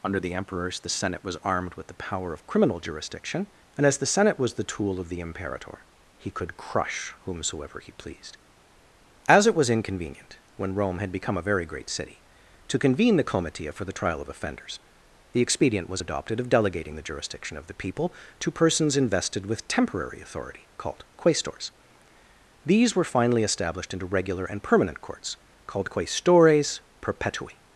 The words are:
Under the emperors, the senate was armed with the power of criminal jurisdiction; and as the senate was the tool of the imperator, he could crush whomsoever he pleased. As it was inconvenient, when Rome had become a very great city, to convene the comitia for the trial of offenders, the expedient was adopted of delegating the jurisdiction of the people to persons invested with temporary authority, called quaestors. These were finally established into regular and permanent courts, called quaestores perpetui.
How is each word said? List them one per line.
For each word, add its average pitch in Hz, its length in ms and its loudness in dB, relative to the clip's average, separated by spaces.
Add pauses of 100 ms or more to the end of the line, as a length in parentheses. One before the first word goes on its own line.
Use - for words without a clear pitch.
Under 98 160 0
the 87 140 -4
emperors, 90 460 -6
the 87 100 -10
senate 90 340 -4
was 90 200 -6
armed 90 320 -2
with - 120 -14
the - 60 -16
power 92 400 -6
of - 140 -14
criminal 131 320 4
jurisdiction; 82 680 -8 (320)
and 143 80 2
as 139 140 4
the 139 80 -2
senate 202 320 2
was 123 160 0
the 110 80 -4
tool 98 360 -4
of 87 100 -8
the 87 100 -6
imperator, 82 640 -10 (320)
he - 140 -10
could - 260 -8
crush - 640 -4
whomsoever 80 580 -8
he - 120 -16
pleased. - 460 -16 (920)
As 196 180 10
it 226 100 4
was 139 140 4
inconvenient, 98 680 -2 (200)
when 95 180 -4
Rome 95 220 0
had 92 140 -4
become 95 260 -2
a 87 60 -4
very 95 220 0
great 71 240 -12
city, - 340 -8 (440)
to - 120 0
convene 180 380 6
the 143 60 4
comitia 82 500 -4
for 101 120 -8
the 95 80 -8
trial 82 280 -2
of 73 80 -10
offenders, - 500 -10 (540)
the 120 80 4
expedient 107 460 2
was 90 140 -6
adopted 87 400 -4
of 123 100 -6
delegating 87 460 2
the 78 80 -10
jurisdiction - 540 -10
of 73 100 -12
the - 80 -12
people 147 380 -4 (260)
to - 120 -2
persons 156 460 4
invested 98 500 0
with 110 200 -4
temporary 90 540 0
authority, - 560 -12
called - 280 -8 (140)
quaestors. - 520 0 (920)
These 220 300 4
were 175 100 2
finally 120 380 4
established 90 500 -2
into 92 140 -6
regular 92 380 0
and 101 180 -8
permanent 131 380 2
courts, - 360 -10 (300)
called 98 240 -4
quaestores 156 920 4 (200)
perpetui. - 560 -6 (180)